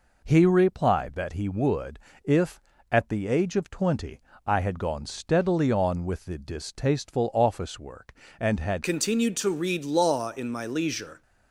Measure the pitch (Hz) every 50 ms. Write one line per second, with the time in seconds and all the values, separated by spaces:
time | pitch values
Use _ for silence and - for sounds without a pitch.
0 | _ _ _ _ _ - 139 160 175 185 180 185 185 190 _ - 156 120 95 76
1 | 65 - - 90 90 80 76 92 104 98 92 104 135 139 101 71 62 67 71 -
2 | - - - - _ - 143 160 180 - - - _ _ _ _ _ _ - 117
3 | - _ 113 104 95 101 123 160 190 180 - 202 170 - - - 190 180 156 107
4 | - 69 65 - _ _ - - _ - 104 98 90 101 92 85 98 82 78 73
5 | 71 - - - - - 156 175 185 185 180 165 151 131 117 98 92 90 87 87
6 | 87 90 90 - - - 87 73 71 73 85 76 - - - - - 135 147 135
7 | - - - 131 120 - - 113 120 113 - - 90 - - - 76 67 60 -
8 | - - - _ - - - - 113 110 110 82 78 98 98 87 - 180 170 156
9 | - 202 226 233 233 233 190 - - 202 175 147 170 185 180 165 143 143 147 170
10 | 175 170 147 123 117 113 117 131 123 120 120 117 113 113 127 156 165 156 120 -
11 | 104 80 - - _ _ _ _ _ _